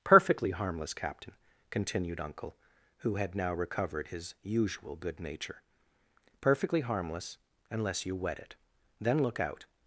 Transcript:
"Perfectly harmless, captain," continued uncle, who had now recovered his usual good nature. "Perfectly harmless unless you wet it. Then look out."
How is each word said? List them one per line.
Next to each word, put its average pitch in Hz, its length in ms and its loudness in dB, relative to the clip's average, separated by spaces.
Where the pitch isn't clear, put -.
"Perfectly 175 480 8
harmless, 85 420 -2
captain," - 400 -6
continued 90 500 -2
uncle, 76 360 -8
who 107 180 -2
had 95 200 -2
now 90 180 0
recovered 85 540 -4
his 85 340 -10
usual 101 540 -2
good 80 240 -6
nature. 76 420 -8
"Perfectly 151 400 4
harmless 90 560 -4
unless 107 360 -2
you 92 100 -2
wet 87 240 -4
it. - 160 -18
Then 127 220 2
look 123 180 -2
out." - 260 -4